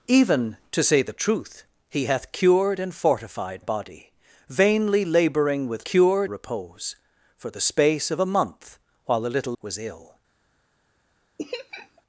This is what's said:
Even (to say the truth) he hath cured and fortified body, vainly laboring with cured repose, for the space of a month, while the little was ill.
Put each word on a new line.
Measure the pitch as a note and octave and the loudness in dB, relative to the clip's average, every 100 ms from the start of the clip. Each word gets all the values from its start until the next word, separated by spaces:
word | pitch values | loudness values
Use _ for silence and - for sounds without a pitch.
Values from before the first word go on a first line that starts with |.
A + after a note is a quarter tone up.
| - | 4
Even | C4 B3+ C#3+ A#2 G#2+ _ | 4 4 2 0 -8 _
(to | - | -2
say | C#3 D3 | 2 2
the | A#2 | 2
truth) | - - G#3 - - _ _ _ | -4 -2 -2 -6 -20 _ _ _
he | D3 | -6
hath | B2+ C3+ - | -2 -2 -4
cured | - F3+ F3+ G3 F#3 | 0 4 4 2 -4
and | F#3 | -8
fortified | - E3 B2 A2+ - F#2+ F#2 | 0 0 0 -4 -10 -8 -8
body, | - G#2+ G2 E2 _ _ _ _ _ | -6 -6 -6 -18 _ _ _ _ _
vainly | C3+ G3+ G#3+ G#3+ G3+ | 2 4 4 2 0
laboring | F3+ E3 E3 D3 D3 C#3+ C3 | 2 2 4 2 0 -2 -4
with | A2+ | -6
cured | - F3+ F3+ G3 | 0 4 4 4
repose, | G3+ G2+ - A2+ F2 F#2+ - - _ _ _ _ | -4 -8 -8 -8 -8 -12 -14 -14 _ _ _ _
for | A#2 | -12
the | G#2 | -4
space | - - D3+ D#3 - | -2 4 4 2 -4
of | D#3 | -2
a | |
month, | F#3 G3 A#2 - - - _ _ | 0 0 -2 -6 -20 -20 _ _
while | - A#2 | -2 -2
the | A#2+ | 0
little | C3+ B2+ A#2+ | -4 -4 -8
was | G#2 F#2+ | -10 -10
ill. | A2 D#2+ E2 _ _ _ _ _ _ _ _ _ _ _ _ - D4+ A#4+ C5+ F#5+ G#5+ _ | -12 -14 -20 _ _ _ _ _ _ _ _ _ _ _ _ -16 -12 -12 -14 -20 -20 _